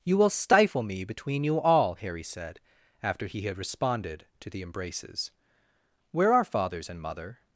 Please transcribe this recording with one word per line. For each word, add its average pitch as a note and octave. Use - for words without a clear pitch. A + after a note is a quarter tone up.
"You F3+
will G#3
stifle F#3+
me F#2+
between C#3
you D#3
all," D3+
Harry E2+
said, E2+
after G2+
he G#2
had F#2+
responded G2
to -
the G2
embraces. -
"Where F#3+
are B3
fathers F#2
and E2+
mother?" E2